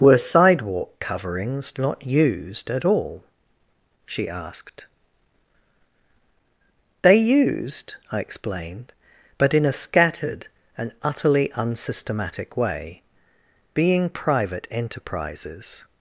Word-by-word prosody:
"Were 135 Hz, -1 st, +10 dB
sidewalk 155 Hz, -, +4 dB
coverings 95 Hz, +10 st, -5 dB
not 135 Hz, +1 st, -3 dB
used 130 Hz, -, 0 dB
at 130 Hz, +1 st, -3 dB
all?" 205 Hz, +4 st, 0 dB, 0.8 s
she -, -, -5 dB
asked. -, -, -12 dB, 2.2 s
They 190 Hz, +3 st, +10 dB
used, 225 Hz, -, +1 dB
I -, -, -3 dB
explained, 95 Hz, +5 st, -9 dB, 0.5 s
but 140 Hz, +2 st, +4 dB
in 155 Hz, -1 st, +4 dB
a 140 Hz, -, +2 dB
scattered 170 Hz, +3 st, +1 dB, 0.3 s
and 115 Hz, 0 st, -6 dB
utterly 145 Hz, -1 st, +1 dB
unsystematic 110 Hz, -5 st, -4 dB
way, -, -, -4 dB, 0.7 s
being 180 Hz, +2 st, +2 dB
private 105 Hz, -, -2 dB
enterprises. 115 Hz, 0 st, -8 dB
135 Hz, 90 wpm, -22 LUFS, 110-155 Hz, 2.2 s, Were